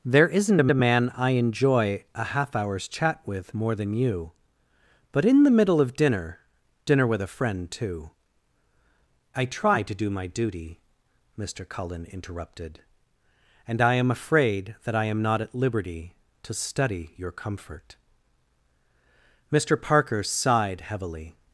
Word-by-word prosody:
There 145 +6 +6
isn't 200 -3 +4
a 145 0 +6
a 130 -3 +4
man 120 0 +4
I 125 +1 0
enjoy 120 -3 +2
a 115 - -4
half 140 +5 -3
hour's 100 -3 -3
chat 160 0 -2
with 95 -2 -9
more 110 +1 -2
than 105 -1 -5
you; 110 -9 -2 0.8
but 140 - +1
in 270 +6 +7
the 285 - +7
middle 210 -8 +5
of 135 -3 +2
dinner 105 - 0 0.4
dinner 135 -3 +4
with 110 -3 0
a 100 - -5
friend 95 -7 -5
too" 85 -8 -8 1.3
"I 130 -1 0
try 205 - +1
to - - -8
do 105 +1 -4
my 95 -2 -5
duty," 90 -4 -6 0.6
Mister - - -9
Cullen 85 -1 -10
interrupted, 85 -3 -13 0.9
"and 115 +1 -3
I 120 +1 +6
am 125 0 +2
afraid 115 -6 +1
that 120 - -4
I 110 0 +1
am 110 0 -2
not 110 0 +1
at 110 - -9
liberty 95 -10 -4 0.3
to - - -10
study 90 - -3
your 90 -1 -9
comfort." 100 +1 -12 1.6
Mister 150 +1 +3
Parker 145 -10 +2
sighed 105 -6 +1
heavily. 80 -6 -10
110 Hz, 150 wpm, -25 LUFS, 95-130 Hz, 1.6 s, in